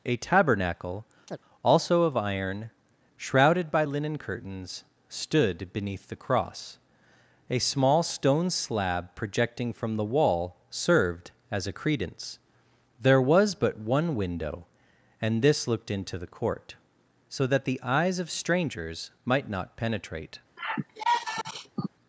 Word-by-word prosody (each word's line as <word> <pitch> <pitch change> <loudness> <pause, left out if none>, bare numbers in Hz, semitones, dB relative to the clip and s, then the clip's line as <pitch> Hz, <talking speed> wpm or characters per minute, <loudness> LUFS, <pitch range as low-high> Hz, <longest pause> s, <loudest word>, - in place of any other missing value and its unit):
A 120 -1 0
tabernacle, 100 - +2 0.6
also 170 +2 +5
of 160 -7 +2
iron, 100 +1 -3 0.5
shrouded 155 +5 +4
by 155 -1 +3
linen 150 +1 -3
curtains, 95 -6 -9 0.2
stood 90 +1 0
beneath 100 -3 -6
the - - -10
cross; - - -3 0.7
a 125 - +1
small 135 +7 +4
stone 165 0 +2
slab 95 - -2
projecting 120 +3 -2
from 110 -2 -4
the 105 - -1
wall 90 - +1
served 85 -1 +2 0.2
as - - -3
a - - -5
credence. - - -4 0.6
There 135 0 +7
was 180 +10 +5
but 155 - -1
one 135 +8 0
window, 85 -6 -5 0.5
and 110 0 0
this 150 +1 +5
looked 115 -3 -3
into 100 -3 -5
the - - -10
court, - - -5 0.5
so 135 - -1
that 135 0 +2
the 130 -1 -2
eyes 160 +9 +1
of 170 -3 -5
strangers 120 - -2 0.2
might - - +1
not - - -6
penetrate. 115 -2 -6
120 Hz, 120 wpm, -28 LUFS, 95-150 Hz, 0.7 s, There